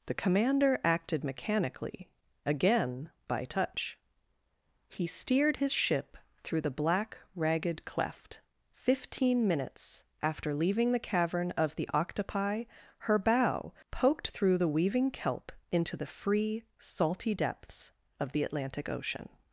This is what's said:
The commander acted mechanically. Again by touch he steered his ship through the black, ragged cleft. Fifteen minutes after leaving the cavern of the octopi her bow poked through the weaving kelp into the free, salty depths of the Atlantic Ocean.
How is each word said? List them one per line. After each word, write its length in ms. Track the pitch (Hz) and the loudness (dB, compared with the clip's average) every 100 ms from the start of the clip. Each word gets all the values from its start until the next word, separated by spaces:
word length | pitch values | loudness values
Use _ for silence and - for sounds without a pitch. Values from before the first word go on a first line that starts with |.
| - | -4
The 60 | |
commander 640 | 165 196 185 247 277 277 262 | -2 2 4 4 4 2 2
acted 400 | 170 165 - 151 | 0 0 0 -2
mechanically. 840 | 139 139 - 214 135 - - - - _ _ _ | -2 -6 -2 0 0 -4 -10 -10 -18 _ _ _
Again 640 | 139 147 180 233 127 123 165 _ - | -2 2 4 4 0 -4 -10 _ -4
by 180 | 120 | -4
touch 520 | 131 196 - - - - _ _ _ _ _ _ _ _ _ | 0 -2 -2 -4 -8 -10 _ _ _ _ _ _ _ _ _
he 180 | - 170 | -6 -4
steered 500 | - - 262 294 285 | -4 0 2 2 0
his 140 | 277 | -2
ship 460 | - - 143 - - _ _ | 0 0 0 -2 -20 _ _
through 160 | - 160 | -4 -2
the 100 | 147 | 0
black, 500 | 135 151 185 220 - - | 0 2 2 -2 -12 -14
ragged 520 | 180 160 160 170 156 | -2 0 2 0 -4
cleft. 560 | - - - - - - _ _ _ | -6 -4 -4 -6 -16 -16 _ _ _
Fifteen 760 | - - 262 - - 254 247 214 | -2 2 2 0 0 2 4 2
minutes 560 | 156 131 - - - _ _ | 2 -2 -8 -16 -16 _ _
after 320 | 156 156 156 | -4 -2 -4
leaving 380 | 147 175 208 240 | 0 2 2 2
the 80 | 247 | 0
cavern 520 | - 180 170 175 175 | 0 0 2 0 -2
of 260 | - 156 - | 0 0 0
the 100 | - | 0
octopi 720 | 151 175 - 196 196 202 214 233 - - _ | 0 0 -4 -4 -2 -2 -4 -8 -16 -20 _
her 180 | - 214 | 0 2
bow 560 | 208 240 214 92 - - - | 4 4 2 0 -6 -14 -10
poked 420 | - 262 311 - | 2 4 2 -6
through 260 | - 196 180 | 0 4 4
the 100 | 175 | 4
weaving 420 | 151 185 247 262 | 2 2 2 0
kelp 440 | - 143 123 - - _ | 0 -4 -4 -8 -18 _
into 240 | 175 165 | 0 0
the 120 | 151 151 | -2 -8
free, 560 | - 196 208 214 220 - _ | -4 0 2 0 -4 -8 _
salty 560 | - - 160 180 226 | -6 0 0 2 -2
depths 640 | 202 143 - - - - _ _ _ | 0 -2 -2 -12 -12 -12 _ _ _
of 140 | 139 | -4
the 100 | 151 | 0
Atlantic 460 | 143 151 135 147 - | 0 -2 -4 -6 -4
Ocean. 400 | 127 - - - - _ | -4 -4 -8 -10 -18 _